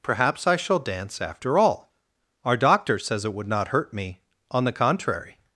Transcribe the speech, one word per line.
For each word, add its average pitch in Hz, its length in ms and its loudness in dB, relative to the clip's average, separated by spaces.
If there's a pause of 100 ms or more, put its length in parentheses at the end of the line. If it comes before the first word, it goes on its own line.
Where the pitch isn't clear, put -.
Perhaps 127 440 0
I 180 80 4
shall 170 240 -2
dance 101 420 -6
after 101 380 -2
all. 202 340 2 (500)
Our 123 140 2
doctor 135 400 4
says 104 280 -4
it 110 80 -2
would 101 140 -8
not 104 200 0
hurt - 260 -2
me; 95 280 -8 (280)
on 127 140 0
the 127 80 0
contrary. - 680 -2 (180)